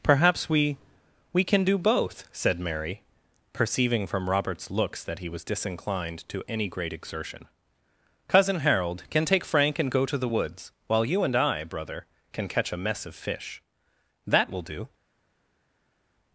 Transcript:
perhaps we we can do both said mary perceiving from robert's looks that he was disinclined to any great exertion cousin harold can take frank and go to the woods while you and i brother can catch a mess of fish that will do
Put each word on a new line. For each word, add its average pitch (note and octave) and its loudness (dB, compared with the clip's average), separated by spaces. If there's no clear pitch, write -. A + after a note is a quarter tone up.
perhaps D#3+ 4
we D3 2
we F#3 2
can G3 2
do G3 4
both F#3+ 0
said F2+ 0
mary E2 -4
perceiving A#2+ 0
from F#2 -2
robert's F#2+ -2
looks G2+ -2
that E2+ -6
he F2+ -6
was E2 -8
disinclined F2+ -6
to F#2+ -6
any A2 -2
great F2 -6
exertion - -10
cousin F#3 6
harold F#2 2
can D#3+ 2
take F#3 2
frank D3 2
and C3+ 0
go C3 2
to C#3+ -4
the B2 -2
woods F2+ -2
while A2+ 2
you E3+ 0
and C3 0
i B2 0
brother D#2+ -6
can G2+ -4
catch - 0
a F2 -4
mess G#2 -4
of D#2+ -10
fish - -8
that D#3 4
will F#2 -4
do E2 -8